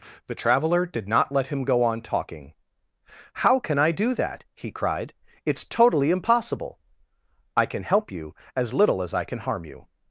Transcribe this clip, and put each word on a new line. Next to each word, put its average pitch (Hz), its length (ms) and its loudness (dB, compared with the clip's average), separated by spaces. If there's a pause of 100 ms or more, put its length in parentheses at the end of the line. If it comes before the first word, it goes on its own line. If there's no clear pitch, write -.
(240)
The 120 80 -8
Traveler 156 540 2
did 113 200 -6
not 117 240 2
let 139 140 2
him 139 180 -4
go 123 200 2
on 113 180 0
talking. 80 540 -4 (800)
"How 247 260 2
can 147 180 -2
I 151 140 4
do 214 240 -2
that," 78 300 -4 (100)
he 110 160 -8
cried. 92 420 -2 (320)
"It's 143 180 -2
totally 175 460 4
impossible. 185 720 -2 (760)
I 117 120 4
can 104 160 -6
help 214 260 0
you 78 240 -8 (220)
as 120 180 -2
little 131 300 2
as 87 100 -6
I 90 120 0
can 123 120 -8
harm 107 260 -6
you." 67 220 -14 (240)